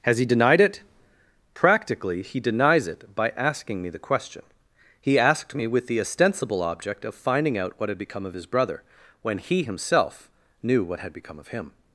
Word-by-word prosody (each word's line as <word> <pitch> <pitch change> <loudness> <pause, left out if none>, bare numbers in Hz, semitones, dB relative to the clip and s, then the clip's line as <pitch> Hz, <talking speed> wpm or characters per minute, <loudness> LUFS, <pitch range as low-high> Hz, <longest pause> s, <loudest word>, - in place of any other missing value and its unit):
"Has 120 -1 +3
he 125 - +2
denied 125 +6 +6
it?" 205 0 +5 0.7
"Practically 90 0 +2
he 130 - -6
denies 130 +6 +4
it 100 - -12
by 110 +3 0
asking 145 -11 -3
me 90 - -6
the 85 - -13
question. - - -3 0.6
He 140 +1 +3
asked 155 0 +3
me 115 - -3
with 125 +1 0
the 115 -2 -1
ostensible 185 - +1
object 85 +4 -6
of - - -7
finding 140 +1 0
out 90 -2 -5
what 105 - -3
had 105 - -6
become 100 -1 -9
of 95 -1 -10
his 90 -2 -11
brother 130 +1 -1 0.4
when - - -3
he 180 0 -1
himself 95 - -1 0.3
knew 125 -1 +2
what 90 0 -7
had - - -11
become 75 - -16
of - - -22
him." - - -10
120 Hz, 190 wpm, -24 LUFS, 95-140 Hz, 0.7 s, denied